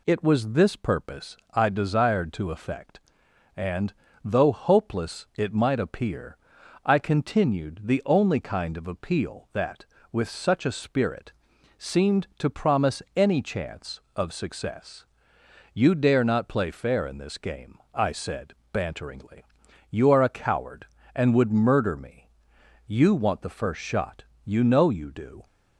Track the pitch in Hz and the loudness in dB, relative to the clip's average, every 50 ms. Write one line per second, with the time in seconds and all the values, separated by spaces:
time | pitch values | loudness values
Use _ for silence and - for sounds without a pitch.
0 | _ - 170 - - 160 151 131 110 110 113 147 190 208 - - - - 101 76 | _ 0 0 2 4 2 2 2 2 -2 2 4 4 4 2 -2 -2 -2 -2 -2
1 | - - - 69 - - - _ _ _ - 113 113 107 95 107 101 95 92 110 | -2 -8 -14 -14 -14 -18 -20 _ _ _ 0 2 2 2 2 0 -2 0 2 2
2 | 120 120 107 95 85 82 - - 104 85 80 - - - 80 - - _ _ - | 2 2 2 0 -2 -4 -6 -6 -6 -6 -6 -8 -8 -10 -10 -10 -12 _ _ -20
3 | _ _ _ _ _ _ _ _ _ _ _ - 95 95 87 92 101 98 - _ | _ _ _ _ _ _ _ _ _ _ _ -8 -6 -4 -4 -4 -4 -6 -6 _
4 | _ _ _ _ - 107 98 123 143 151 - - - - 190 214 214 _ - 92 | _ _ _ _ -8 0 4 4 4 4 2 0 2 4 4 4 4 _ -6 -6
5 | 82 80 - - - _ _ - 104 101 104 107 113 135 139 123 95 - - - | -6 -6 -10 -16 -20 _ _ -6 -4 -2 0 0 0 0 0 -2 -4 -8 -6 -6
6 | 127 107 82 64 - 123 - _ _ _ _ - - - - - _ - 143 147 | -6 -6 -6 -8 -12 -18 -20 _ _ _ _ -20 -20 -20 -20 -8 _ 2 2 2
7 | - - 151 151 - - - 220 202 139 101 87 78 78 82 98 104 107 127 135 | 4 2 2 2 2 2 2 2 2 2 0 -2 -4 -8 -12 -10 -2 -2 -2 -2
8 | - - 151 196 208 196 160 123 - - - 92 87 82 80 82 80 92 90 - | 2 2 2 4 4 4 2 0 -2 -4 -4 -4 -4 -4 -6 -8 -8 -10 -12 -12
9 | - - 180 165 104 82 - - _ _ _ 104 90 78 85 _ - _ _ _ | -4 -2 0 0 0 -2 -6 -16 _ _ _ -6 -6 -6 -8 _ -20 _ _ _
10 | _ _ - 113 113 - - - - 175 185 - - 135 117 - - - _ 139 | _ _ -4 -4 -4 -4 -6 -4 0 0 0 0 -2 -6 -6 -6 -14 -4 _ 0
11 | 117 90 - - _ - _ _ _ _ _ _ _ _ _ _ - - - 175 | 0 0 -2 -8 _ -20 _ _ _ _ _ _ _ _ _ _ -14 -2 0 2
12 | 190 202 202 196 180 _ _ _ - 143 - - - 160 143 139 139 135 - - | 2 4 2 2 0 _ _ _ -4 -4 -4 0 0 2 2 4 2 0 0 -2
13 | - _ _ 180 196 202 185 139 110 - - 110 82 58 57 - - - - - | -14 _ _ 2 2 4 2 0 -2 -4 -8 -8 -8 -8 -12 -16 -16 -18 -18 -18
14 | _ _ _ - 95 82 - - 113 90 - - - 90 - - _ - - - | _ _ _ -4 -4 -4 -4 -8 -10 -10 -8 -8 -8 -8 -10 -10 _ -20 -20 -20
15 | _ _ _ _ _ _ _ _ _ _ - - - _ _ 98 117 160 190 151 | _ _ _ _ _ _ _ _ _ _ -20 -20 -20 _ _ 2 4 4 4 4
16 | 139 139 139 131 120 117 117 120 107 - - 110 95 82 - - - 117 127 113 | 4 4 4 4 4 2 0 0 -2 -2 -2 -2 -2 -2 -4 -6 -4 -2 -2 -2
17 | 78 69 69 69 71 73 - - - 92 73 67 62 - - _ _ _ - - | -2 -6 -8 -12 -12 -14 -14 -10 -10 -10 -10 -10 -14 -20 -20 _ _ _ -4 -2
18 | 110 90 - - - 110 80 67 - - - _ _ _ - 107 90 82 80 - | -2 -2 -2 -6 -8 -8 -10 -10 -12 -16 -20 _ _ _ -4 -4 -4 -4 -6 -10
19 | - 71 65 - - - - - _ _ _ _ _ _ _ _ _ _ - 107 | -12 -14 -14 -16 -20 -20 -20 -20 _ _ _ _ _ _ _ _ _ _ 0 2
20 | 123 143 139 135 131 120 - - - - 95 67 64 62 62 - - _ _ _ | 4 6 6 6 4 2 0 -4 -4 -2 -2 -2 -4 -10 -18 -20 -20 _ _ _
21 | _ - _ - 123 127 113 120 123 107 107 107 110 120 135 143 117 98 80 69 | _ -12 _ 0 2 4 4 4 4 4 4 2 4 4 4 2 2 0 -4 -6
22 | 65 64 - - _ _ _ _ _ _ _ _ _ _ _ _ _ - 104 113 | -12 -18 -20 -20 _ _ _ _ _ _ _ _ _ _ _ _ _ -6 2 4
23 | 151 196 214 143 107 104 90 - - - - - 117 95 78 - - - - 101 | 4 4 4 2 0 0 -2 -2 -8 -12 -8 -4 -6 -4 -4 -6 -8 -2 -2 -2
24 | 71 - - - - _ _ _ _ 101 101 113 123 120 127 139 175 170 110 80 | -2 -4 -12 -20 -20 _ _ _ _ -4 -2 2 2 4 4 4 4 4 0 -4
25 | 76 71 67 82 73 - - - - _ _ _ _ _ _ | -8 -10 -12 -14 -14 -14 -16 -20 -20 _ _ _ _ _ _